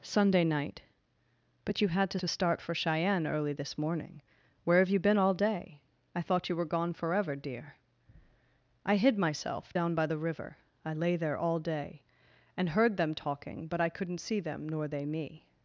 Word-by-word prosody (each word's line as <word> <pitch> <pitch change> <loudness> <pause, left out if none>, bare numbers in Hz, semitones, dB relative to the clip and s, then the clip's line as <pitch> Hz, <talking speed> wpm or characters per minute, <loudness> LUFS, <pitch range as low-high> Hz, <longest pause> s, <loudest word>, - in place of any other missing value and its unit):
"Sunday 195 -4 +4
night." 150 -3 -1 0.8
"But - - -2
you 205 - +4
had 195 +2 +2
to 190 - -2
to 180 -1 -3
start 170 -1 +1
for 170 - -3
Cheyenne 165 +1 +2
early 150 -1 -1
this 140 0 -6
morning. 155 0 -4 0.4
Where 175 +1 +6
have 185 0 +6
you 200 0 +4
been 205 +2 +5
all 190 0 +5
day? 180 -6 -1 0.3
I 175 - -1
thought 180 +1 0
you 175 - -1
were 175 - 0
gone 170 +1 -1
forever, 170 -2 0
dear." 140 -4 -9 1.1
"I 205 +1 +5
hid 230 +1 +5
myself 160 +1 -2
down 170 -2 0
by 160 -1 +3
the 160 0 -2
river. 160 0 -5 0.3
I 160 0 -4
lay 170 +2 +1
there 160 -3 -1
all 165 0 +1
day, 155 -3 -5 0.5
and 180 -2 0
heard 215 +3 +4
them 155 -2 +1
talking, 145 +2 -6
but 170 +1 -3
I 170 - +4
couldn't 175 0 -5
see 220 - -2
them 155 -4 -5
nor 155 -1 -2
they 145 -1 -4
me. 155 +1 -6
170 Hz, 190 wpm, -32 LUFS, 155-185 Hz, 1.1 s, Where